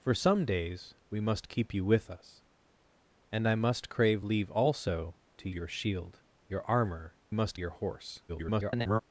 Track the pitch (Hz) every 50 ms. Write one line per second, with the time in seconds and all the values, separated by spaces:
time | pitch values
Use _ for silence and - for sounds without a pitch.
0 | _ 131 120 - - 180 202 208 165 117 98 87 85 85 90 90 - - - _
1 | _ _ 104 107 107 110 110 - - - - 120 113 - - 98 92 98 113 110
2 | - - 92 - - - - - _ _ _ _ _ _ _ _ _ _ _ _
3 | _ _ _ _ _ _ 107 110 113 113 110 110 113 120 123 - - - - -
4 | 117 110 110 101 104 104 110 107 101 92 87 107 127 151 143 - - - 87 82
5 | 80 82 - _ _ _ _ - - 98 90 85 85 80 - - - 110 98 90
6 | 85 90 - - _ _ _ _ _ _ 95 92 - - 113 123 113 98 85 80
7 | 80 80 - _ _ _ 107 107 110 104 - - 87 85 - - 107 95 - -
8 | - - - - _ - 85 78 80 - 107 - 202 - - 120 117 95 107 110
9 | _ _